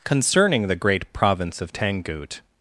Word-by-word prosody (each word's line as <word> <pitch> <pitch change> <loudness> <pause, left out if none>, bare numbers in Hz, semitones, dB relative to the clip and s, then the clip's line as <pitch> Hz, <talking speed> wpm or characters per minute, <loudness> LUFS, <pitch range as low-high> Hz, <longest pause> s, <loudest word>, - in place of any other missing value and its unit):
Concerning 140 - +3
the 95 - 0
Great 95 0 -1
Province 95 -5 -1
of 90 -1 -9
Tangut. 85 -8 -5
95 Hz, 140 wpm, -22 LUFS, 90-110 Hz, -, Concerning